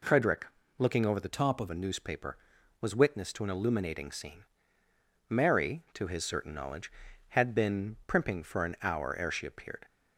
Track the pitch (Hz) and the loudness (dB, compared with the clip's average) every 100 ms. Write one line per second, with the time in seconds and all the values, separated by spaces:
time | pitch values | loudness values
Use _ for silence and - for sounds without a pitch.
0 | - 143 110 82 - _ _ - 127 120 | 6 4 6 -2 -6 _ _ 0 2 4
1 | 107 101 95 - 139 127 95 85 95 90 | 2 0 -4 0 0 0 -4 -4 -4 -4
2 | - 82 71 - _ _ _ _ 113 104 | -6 -8 -8 -12 _ _ _ _ -4 6
3 | 147 104 90 - 101 92 117 113 90 80 | 6 6 -8 -4 -4 0 2 2 0 -6
4 | 71 - 73 78 - _ _ _ _ _ | -8 -10 -12 -16 -20 _ _ _ _ _
5 | _ _ _ 117 160 120 76 156 _ - | _ _ _ 2 4 4 2 -4 _ -6
6 | 92 87 - 78 - 76 67 76 - - | -4 -2 -4 -4 -6 -8 -8 -8 -12 -16
7 | - - - 131 123 113 107 101 101 110 | -18 -20 0 2 4 2 2 0 -4 -8
8 | - 185 - 90 80 101 85 87 98 82 | 0 0 2 -6 -4 -2 -2 -2 -2 -2
9 | 67 80 85 - 73 - - - - _ | -4 -2 -4 -4 -8 -10 -12 -14 -14 _
10 | _ | _